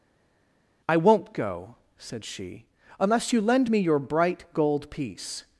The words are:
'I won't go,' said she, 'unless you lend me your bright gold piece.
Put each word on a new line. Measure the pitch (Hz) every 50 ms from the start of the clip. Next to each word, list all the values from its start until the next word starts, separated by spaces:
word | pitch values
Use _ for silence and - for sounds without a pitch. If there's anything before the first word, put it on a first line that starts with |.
| _ _ _ _ _ _ _ _ _ _ _ _ _ _ _ _ _ -
'I | 160
won't | 170 160 208 220 190 - - -
go,' | - 123 101 90 87 87 - 120 _ _ _ _
said | _ - - 131 113 -
she, | - - - 92 90 - 123 - _ _ _ _ - - -
'unless | 196 196 226 240 - -
you | - 233
lend | 202 220 247 269 262 226
me | 226
your | 208 185 165 151 143
bright | 135 113 147 160 170 180 175 - - _ _
gold | 160 151 147 147 143 147 147
piece. | - - 139 110 87 - - - - - - _ _